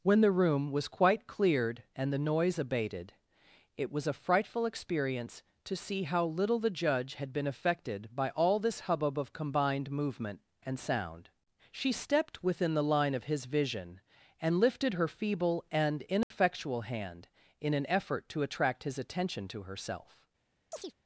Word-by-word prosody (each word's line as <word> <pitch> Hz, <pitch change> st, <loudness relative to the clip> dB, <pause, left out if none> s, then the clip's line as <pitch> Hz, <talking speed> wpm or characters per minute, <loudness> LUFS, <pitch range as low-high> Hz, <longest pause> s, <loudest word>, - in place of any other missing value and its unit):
When 205 Hz, +3 st, +7 dB
the 210 Hz, -2 st, +8 dB
room 155 Hz, -7 st, +3 dB
was 145 Hz, 0 st, 0 dB
quite 190 Hz, +7 st, +4 dB
cleared 125 Hz, -, +2 dB
and 135 Hz, +1 st, -1 dB
the 140 Hz, +1 st, 0 dB
noise 165 Hz, +4 st, +2 dB
abated 110 Hz, -, -3 dB, 0.6 s
(it -, -, -3 dB
was 150 Hz, +1 st, -3 dB
a 145 Hz, -2 st, -1 dB
frightful 195 Hz, +9 st, +2 dB
experience 135 Hz, -, -3 dB, 0.2 s
to 190 Hz, -, -3 dB
see 195 Hz, +1 st, -3 dB
how 170 Hz, +1 st, +1 dB
little 195 Hz, +8 st, +1 dB
the 225 Hz, 0 st, +1 dB
judge 145 Hz, -6 st, 0 dB
had 140 Hz, -2 st, -7 dB
been 145 Hz, +1 st, -2 dB
affected 135 Hz, -, -2 dB
by 135 Hz, +1 st, -1 dB
all 180 Hz, +6 st, +4 dB
this 230 Hz, 0 st, 0 dB
hubbub 150 Hz, -5 st, 0 dB
of 140 Hz, -, -4 dB
combined 140 Hz, -2 st, 0 dB
movement 130 Hz, -9 st, -4 dB, 0.2 s
and 130 Hz, 0 st, -5 dB
sound), 85 Hz, -7 st, -3 dB, 0.4 s
she 270 Hz, -, 0 dB
stepped 295 Hz, -, 0 dB
within 180 Hz, -2 st, +1 dB
the 150 Hz, -1 st, +2 dB
line 145 Hz, -2 st, +4 dB
of 125 Hz, -, -3 dB
his 145 Hz, -3 st, -2 dB
vision 120 Hz, -10 st, -2 dB, 0.4 s
and 165 Hz, +2 st, +2 dB
lifted 245 Hz, 0 st, +3 dB
her 170 Hz, -2 st, +2 dB
feeble 175 Hz, -1 st, -1 dB
and 150 Hz, -1 st, +1 dB
ineffectual 180 Hz, -, +1 dB
hand 100 Hz, -7 st, -7 dB, 0.3 s
in 150 Hz, 0 st, 0 dB
an 140 Hz, -1 st, 0 dB
effort 190 Hz, +7 st, 0 dB
to 155 Hz, -, -3 dB
attract 130 Hz, -2 st, 0 dB
his 140 Hz, -2 st, -4 dB
attention 150 Hz, -, -4 dB
to 105 Hz, +3 st, -8 dB
herself. 95 Hz, 0 st, -10 dB
150 Hz, 160 wpm, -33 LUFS, 130-180 Hz, 0.6 s, the